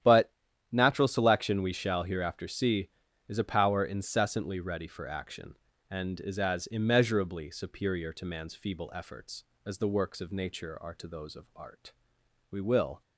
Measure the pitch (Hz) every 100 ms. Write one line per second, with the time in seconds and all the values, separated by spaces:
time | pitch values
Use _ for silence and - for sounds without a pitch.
0 | 120 113 - _ _ _ _ 120 131 135
1 | 135 - 113 107 - 98 95 90 98 90
2 | 87 92 87 - 87 - 127 104 92 _
3 | _ _ - 107 107 107 101 101 98 101
4 | - 117 104 113 78 95 90 82 85 -
5 | 71 73 - - - - _ _ _ 95
6 | 92 92 98 95 95 87 - 110 110 120
7 | 117 107 90 87 73 - 92 - 98 90
8 | 80 80 90 80 80 - 104 82 82 87
9 | - - - - _ _ - 98 104 101
10 | 92 - 87 98 92 - 82 78 85 82
11 | 85 80 78 - - - - - - _
12 | _ _ _ _ _ 101 98 123 73 -
13 | _